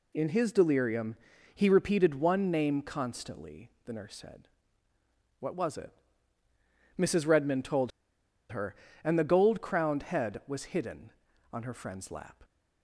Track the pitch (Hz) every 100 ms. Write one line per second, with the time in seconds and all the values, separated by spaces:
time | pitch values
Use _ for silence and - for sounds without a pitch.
0 | _ - 156 196 233 196 170 135 123 113
1 | 110 113 - - - - 202 190 - 202
2 | 175 135 165 190 190 160 147 143 139 156
3 | 123 120 - - 80 76 - _ - 110
4 | 95 - - - _ _ _ _ _ _
5 | _ _ _ _ 131 175 170 - - _
6 | _ _ _ _ _ _ _ _ _ -
7 | 175 175 151 156 143 131 - 143 127 _
8 | _ _ _ _ _ 110 101 - - -
9 | 156 165 151 175 208 208 - 180 156 147
10 | - 170 110 104 - 139 - 180 110 76
11 | 55 _ _ _ _ 117 123 117 107 95
12 | - 78 - - - _ _ _